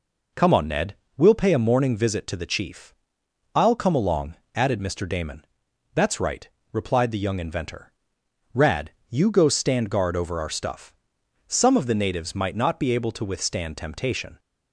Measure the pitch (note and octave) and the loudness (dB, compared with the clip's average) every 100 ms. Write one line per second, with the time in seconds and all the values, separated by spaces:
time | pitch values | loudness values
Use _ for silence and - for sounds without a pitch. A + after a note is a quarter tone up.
0 | _ _ _ - F3+ A#2 D#2 D2 F2+ - | _ _ _ 2 4 4 2 -2 -4 -8
1 | _ - F3+ A3 G3 D3 A2+ B2 C#3 G#2+ | _ 4 4 6 2 2 4 2 2 0
2 | A#2 G2 - F2+ F2 - F2 - - _ | 0 -2 -6 -8 -6 -6 -6 -10 -20 _
3 | _ _ _ _ _ D3 G3+ A#3 F#3+ D3+ | _ _ _ _ _ 2 2 2 2 2
4 | F#2+ D#2 C#2+ - _ - C3+ A2 F#2+ - | 0 -2 -4 -14 _ -2 0 0 -4 -6
5 | F#2 F2+ D#2+ D2+ _ _ _ _ _ - | -4 -4 -4 -10 _ _ _ _ _ -2
6 | G#3+ - E2 C2 - _ _ A2 - B2+ | -2 0 -2 -4 -14 _ _ -8 0 0
7 | A#2+ G#2+ G2 F#2+ E2 E2 D#2 - - _ | 0 -2 -4 -4 -4 -6 -8 -14 -20 _
8 | _ _ _ _ _ A#2 C#3+ D#2+ C#2+ _ | _ _ _ _ _ 2 2 2 -6 _
9 | _ A#2 G#3+ G3+ D3+ - - B2+ G#2+ G#2+ | _ 0 2 4 4 2 0 0 0 0
10 | F2+ F2 E2+ E2 D#2 - D#2+ - - _ | 0 -2 -4 -4 -6 -6 -8 -10 -18 _
11 | _ _ _ _ _ - B3 C4 B2 G#2+ | _ _ _ _ _ 2 4 4 2 0
12 | G2 F2 D#2+ G2 F#2+ G#2 C#3 - C3+ A#2+ | 0 -2 -6 -4 -4 0 -2 0 0 0
13 | A#2 - G#2 F2+ - G2 E2 D2+ D#2+ D2+ | -2 -6 -6 -4 -4 -4 -6 -8 -10 -6
14 | C3 G#2+ - - _ _ _ | -4 -4 -8 -18 _ _ _